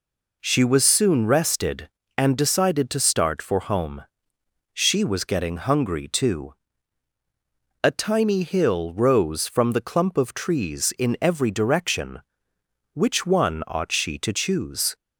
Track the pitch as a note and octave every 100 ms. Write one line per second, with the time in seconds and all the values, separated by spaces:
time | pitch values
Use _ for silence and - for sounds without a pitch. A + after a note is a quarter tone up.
0 | _ _ _ _ - - B2 C3+ - -
1 | G#3 C#3+ A2 C#3+ E3 - F2 C#2 - _
2 | _ - C3+ C3 D3 - F#3 D3 C3 C#3
3 | - - D#2+ D#2 - G2 - G2 D#2+ C#2+
4 | - _ _ _ _ _ _ - - G3+
5 | F#3 F#2 - F#2+ E2+ E2+ A#2+ D3 A2+ D#2+
6 | C#2+ - C3 D#2+ C2+ _ _ _ _ _
7 | _ _ _ _ _ _ _ _ D3 -
8 | - A3 A3 G3 E3+ F#3+ C#3+ F2 E2 F2
9 | B2 B2+ D#2+ D#2 - - A#2+ A#2 - E3+
10 | F#3 D#3+ B2+ - - D#3+ F2+ D2 - -
11 | B2 - E3 D#3+ B2 G2+ A2 D#3+ - -
12 | C2+ C2 _ _ _ _ _ _ _ C#3+
13 | A3+ - F3+ F#3 F#2 D#2+ - D#2+ E2 -
14 | - C#2+ - G2+ - F#3 D2 C#2 - -
15 | _